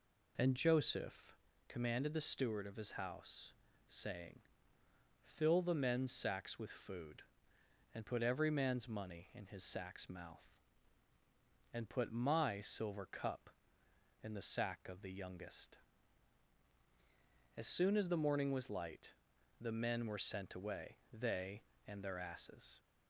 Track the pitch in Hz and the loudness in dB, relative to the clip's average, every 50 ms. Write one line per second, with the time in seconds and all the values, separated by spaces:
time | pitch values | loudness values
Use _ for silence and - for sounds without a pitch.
0 | _ _ _ _ _ _ _ - 123 131 127 - - 165 165 156 139 - - - | _ _ _ _ _ _ _ 4 4 4 4 6 6 6 6 6 4 2 0 -2
1 | - - - - - - - - _ - _ - _ - - 123 120 120 117 123 | -4 -4 -8 -14 -18 -20 -20 -20 _ -20 _ -20 _ -8 -2 0 0 2 2 2
2 | 139 151 156 160 - - - - 135 117 110 104 98 101 101 110 107 - - - | 0 0 0 0 0 0 0 2 2 2 2 0 -2 -4 -6 -4 -6 -4 -4 -4
3 | 95 92 87 87 - - - - - - - - - - - - - - - - | -4 -4 -4 -8 -8 -8 -8 -8 -8 -10 -12 -20 -20 -20 -20 -20 -14 -6 -4 -2
4 | - 107 92 87 85 - - - _ - - _ _ - - _ - - - - | -2 -2 -2 -4 -8 -10 -12 -16 _ -20 -20 _ _ -20 -20 _ -20 -20 -20 -20
5 | - _ - _ - - - - 156 156 165 180 180 175 170 151 135 123 123 123 | -20 _ -20 _ -20 -20 -2 2 6 6 6 6 6 4 4 4 4 4 4 4
6 | 131 127 - - - 110 98 95 - - - - 113 - - - - - 95 90 | 2 2 2 2 2 2 0 0 -4 -6 -6 -6 -6 -6 -6 -12 -8 -6 -6 -6
7 | 82 76 78 - - - _ _ _ - - - - - - _ - _ - 117 | -6 -8 -10 -14 -18 -20 _ _ _ -20 -20 -20 -20 -20 -20 _ -20 _ -8 -8
8 | 107 - 123 117 117 120 127 143 156 156 151 139 135 131 127 127 - 127 110 104 | -4 -2 0 2 4 2 4 4 4 4 4 4 4 4 2 0 0 -2 -2 -2
9 | 98 90 87 85 87 - - 110 104 - 104 95 - - - - 90 90 - - | -2 -4 -8 -10 -12 -14 -14 -14 -12 -10 -6 -2 0 0 0 0 -4 -6 -8 -8
10 | - - 90 90 87 85 80 - - - - - _ _ _ _ _ - - _ | -8 -8 -8 -8 -8 -10 -12 -14 -18 -20 -20 -20 _ _ _ _ _ -20 -20 _
11 | _ _ _ _ _ _ _ _ _ _ _ _ - - - 120 113 - - 131 | _ _ _ _ _ _ _ _ _ _ _ _ -20 -8 -6 -6 -6 -2 0 0
12 | 120 - 110 120 123 135 156 165 151 120 101 101 104 - - - 113 104 98 101 | 0 0 0 0 2 4 4 4 4 2 0 0 -2 -2 0 0 0 -2 -2 -4
13 | 98 - - - - 113 85 - - - - _ _ _ _ _ _ - - - | -6 -8 -6 -2 -2 -2 -2 -4 -12 -20 -20 _ _ _ _ _ _ -20 -20 -20
14 | _ _ _ _ - 110 107 101 - - - - 110 95 92 - _ - 92 95 | _ _ _ _ -8 -6 -4 -2 0 0 2 2 2 0 -2 -6 _ -10 -10 -6
15 | 98 95 92 98 92 92 92 87 87 - - - - - - - - _ _ _ | -6 -6 -4 -4 -4 -6 -6 -8 -8 -10 -8 -10 -10 -12 -12 -20 -20 _ _ _
16 | _ _ _ _ _ _ _ _ _ _ _ _ _ _ _ _ - _ _ _ | _ _ _ _ _ _ _ _ _ _ _ _ _ _ _ _ -20 _ _ _
17 | - _ _ _ - _ - - - - - - 117 - - - 180 196 208 214 | -20 _ _ _ -20 _ -20 -20 -20 -12 -8 -2 2 2 4 4 4 6 6 4
18 | 196 175 175 165 151 147 143 143 143 139 135 131 120 - 104 92 85 85 80 - | 4 4 2 4 4 4 4 4 2 2 2 0 0 0 -2 -2 -2 -2 -6 -8
19 | - - - _ _ _ _ _ _ _ _ _ 117 117 113 113 117 120 117 117 | -14 -16 -16 _ _ _ _ _ _ _ _ _ -2 -2 0 2 2 2 2 0
20 | 117 110 107 101 - - - 101 95 - - 95 95 104 101 87 82 80 - _ | 0 0 0 0 0 0 0 -2 -4 -4 -6 -4 -2 -2 -2 -2 -4 -8 -12 _
21 | _ _ - 110 120 117 98 92 92 95 101 107 - _ _ _ _ - 101 101 | _ _ -8 0 2 2 2 2 0 -4 -6 -10 -12 _ _ _ _ -8 -6 -4
22 | 98 98 92 90 90 87 85 - - - - - - - - - _ _ _ _ | -4 -2 -2 -2 -4 -4 -4 -6 -6 -6 -8 -10 -10 -10 -10 -10 _ _ _ _
23 | _ | _